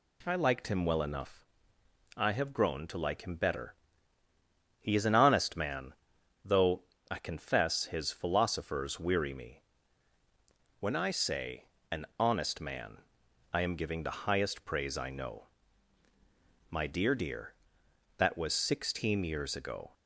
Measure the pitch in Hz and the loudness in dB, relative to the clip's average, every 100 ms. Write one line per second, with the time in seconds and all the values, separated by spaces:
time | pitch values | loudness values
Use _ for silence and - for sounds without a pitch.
0 | _ _ 175 180 139 123 - 95 85 80 | _ _ -4 2 4 2 0 2 4 2
1 | 73 71 67 - _ _ _ _ _ _ | 0 -2 -6 -14 _ _ _ _ _ _
2 | _ - 107 107 139 131 98 69 82 90 | _ -2 0 0 -4 2 2 2 -6 -2
3 | 76 76 - 85 95 - 58 - _ _ | -2 -2 -6 0 0 0 -8 -14 _ _
4 | _ _ _ _ _ _ _ _ - 104 | _ _ _ _ _ _ _ _ 2 4
5 | 107 110 139 104 - 82 73 69 65 - | 6 8 8 6 0 -2 -4 -4 -10 -18
6 | _ _ _ _ 98 98 92 90 _ _ | _ _ _ _ 4 6 6 4 _ _
7 | _ - - 80 - 120 82 - - 82 | _ -8 -6 -10 0 2 2 0 -4 -4
8 | 71 - 85 95 117 - - 73 69 - | -6 -6 2 2 2 -2 -4 -4 -4 -4
9 | 85 90 71 65 60 - _ _ _ _ | 0 2 0 -6 -14 -18 _ _ _ _
10 | _ _ _ _ _ _ _ _ 101 151 | _ _ _ _ _ _ _ _ -4 -2
11 | 190 - - 71 64 64 - _ _ 80 | -2 -2 -2 -2 -4 -10 -18 _ _ -8
12 | 73 - 117 104 - - 73 65 53 52 | -8 0 2 2 -2 -6 -8 -8 -10 -16
13 | _ _ _ _ _ 87 90 85 80 82 | _ _ _ _ _ -2 0 -2 -4 -4
14 | 76 - - 98 101 - - 76 69 69 | -4 -4 0 0 0 -4 -4 -4 -2 -6
15 | 65 67 64 53 - _ _ _ _ _ | -8 -8 -8 -10 -18 _ _ _ _ _
16 | _ _ _ _ _ _ _ 80 76 82 | _ _ _ _ _ _ _ -4 -2 0
17 | 107 135 76 57 - _ _ _ _ _ | 0 0 -2 -6 -12 _ _ _ _ _
18 | _ - 92 - 78 - - 147 - - | _ 2 2 2 -2 -2 -2 -2 -2 -2
19 | 113 101 85 76 71 76 69 50 50 _ | 0 0 0 -2 -4 -6 -8 -10 -12 _